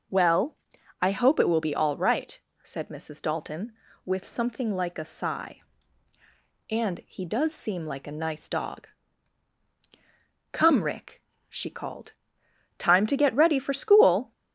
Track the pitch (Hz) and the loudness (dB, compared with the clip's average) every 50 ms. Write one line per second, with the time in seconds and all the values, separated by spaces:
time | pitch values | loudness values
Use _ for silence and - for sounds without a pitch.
0 | _ _ 196 190 175 170 165 175 226 311 _ _ _ _ - _ _ - - _ | _ _ 0 2 4 4 4 2 0 -2 _ _ _ _ -20 _ _ -20 -6 _
1 | 180 190 196 185 240 254 311 - - 170 170 160 156 156 143 - 156 151 139 - | -2 -2 0 4 4 4 4 4 2 2 2 2 0 -2 -2 0 0 0 0 0
2 | 175 214 240 151 - - - - _ _ _ _ _ - - 170 151 - 147 143 | 0 0 0 0 -4 -10 -16 -16 _ _ _ _ _ -8 -6 -6 -6 -6 -8 -10
3 | - - 147 - - 160 151 165 - - 156 165 202 240 - _ _ _ - _ | -8 -8 -8 -4 -2 -2 -2 -2 -6 -8 -8 -6 -8 -8 -10 _ _ _ -20 _
4 | _ 190 185 190 - - - - 233 240 233 - 247 220 202 185 180 175 - - | _ -4 -4 -4 -2 -4 -2 -2 -2 -2 -2 -2 -4 -2 -2 -2 -2 -4 -4 -8
5 | 156 - - - 185 165 143 - - - - _ _ _ _ _ _ _ _ _ | -8 -6 -6 -4 -2 -4 -4 -4 -8 -12 -14 _ _ _ _ _ _ _ _ _
6 | _ _ _ _ _ _ _ _ _ _ _ _ _ - 214 226 233 202 175 - | _ _ _ _ _ _ _ _ _ _ _ _ _ -4 -2 -2 -2 -2 -4 -6
7 | - _ - - 180 165 202 240 311 311 - - - 220 190 175 160 156 139 139 | -10 _ -10 -8 -6 -4 0 0 0 0 0 -2 -2 -4 -4 -4 -4 -6 -8 -8
8 | - 147 151 151 160 160 156 - - - - 156 127 - - - - _ _ _ | -8 -8 -6 -4 -4 -4 -4 -6 -6 -4 -4 -4 -4 -6 -10 -12 -16 _ _ _
9 | _ _ _ _ _ _ _ _ _ _ _ _ _ _ _ _ - _ - _ | _ _ _ _ _ _ _ _ _ _ _ _ _ _ _ _ -20 _ -20 _
10 | _ _ _ _ _ _ _ _ _ _ - - 302 330 311 214 160 151 - - | _ _ _ _ _ _ _ _ _ _ -2 2 2 4 4 4 0 -2 -6 -6
11 | _ - - _ _ _ _ _ _ _ - - - 151 - - - 135 - - | _ -20 -20 _ _ _ _ _ _ _ -10 -8 -8 -8 -8 -8 -10 -8 -10 -10
12 | - - _ _ _ _ _ _ _ _ _ _ _ _ _ _ - 180 175 190 | -16 -18 _ _ _ _ _ _ _ _ _ _ _ _ _ _ 2 4 4 4
13 | 208 214 285 233 294 277 - 247 311 330 302 269 - - 269 - - - 403 427 | 4 2 2 2 2 2 4 4 4 4 4 0 -2 -2 -4 -4 4 6 8 8
14 | 254 185 170 208 254 - _ _ _ _ | 8 6 6 2 -2 -6 _ _ _ _